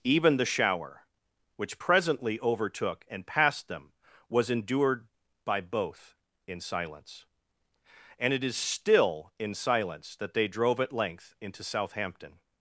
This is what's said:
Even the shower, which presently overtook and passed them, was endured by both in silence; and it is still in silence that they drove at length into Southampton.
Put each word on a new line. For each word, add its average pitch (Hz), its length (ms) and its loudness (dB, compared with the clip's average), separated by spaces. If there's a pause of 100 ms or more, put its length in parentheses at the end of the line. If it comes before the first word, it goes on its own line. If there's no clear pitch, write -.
Even 151 340 6
the 123 80 2
shower, 87 600 -2 (500)
which - 260 -8
presently 151 640 2
overtook 107 680 -2
and 98 180 -10
passed 151 420 2
them, 73 240 -12 (360)
was 117 220 2
endured 120 580 0 (360)
by 101 160 0
both 90 540 -6 (320)
in 87 140 -10
silence; 80 640 -8 (920)
and 127 140 0
it 131 100 -2
is 127 140 -4
still 101 840 2
in 104 160 -4
silence 101 600 -2
that 101 160 -8
they 110 140 2
drove 117 340 0
at 131 120 -2
length 98 480 -6
into 104 220 -12
Southampton. 95 760 -6 (220)